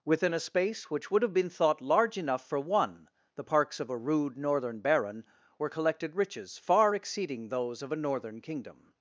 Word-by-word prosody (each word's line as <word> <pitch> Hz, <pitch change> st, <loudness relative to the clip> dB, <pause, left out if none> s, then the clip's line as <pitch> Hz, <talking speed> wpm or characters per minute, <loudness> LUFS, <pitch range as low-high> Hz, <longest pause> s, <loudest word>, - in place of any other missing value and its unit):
Within 165 Hz, +3 st, +2 dB
a 165 Hz, -, 0 dB
space 190 Hz, +6 st, -1 dB
which 150 Hz, -2 st, -5 dB
would 210 Hz, -, +5 dB
have 240 Hz, -6 st, +1 dB
been 185 Hz, -1 st, +2 dB
thought 160 Hz, -2 st, +2 dB
large 220 Hz, -, +3 dB
enough 130 Hz, -8 st, -2 dB
for 145 Hz, 0 st, -1 dB
one 140 Hz, -, 0 dB, 0.3 s
the -, -, -8 dB
parks 150 Hz, -2 st, +2 dB
of -, -, -5 dB
a 125 Hz, -, -3 dB
rude 145 Hz, +4 st, 0 dB
northern 140 Hz, -5 st, -1 dB
baron 105 Hz, +1 st, +1 dB, 0.4 s
were 150 Hz, -, -1 dB
collected 160 Hz, +1 st, -1 dB
riches 200 Hz, 0 st, -3 dB
far 205 Hz, +3 st, +5 dB
exceeding 160 Hz, -, -4 dB
those 120 Hz, -1 st, -3 dB
of 140 Hz, -, -9 dB
a 155 Hz, -, -1 dB
northern 125 Hz, -7 st, -4 dB
kingdom. 160 Hz, +4 st, -11 dB
150 Hz, 195 wpm, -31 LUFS, 130-180 Hz, 0.4 s, would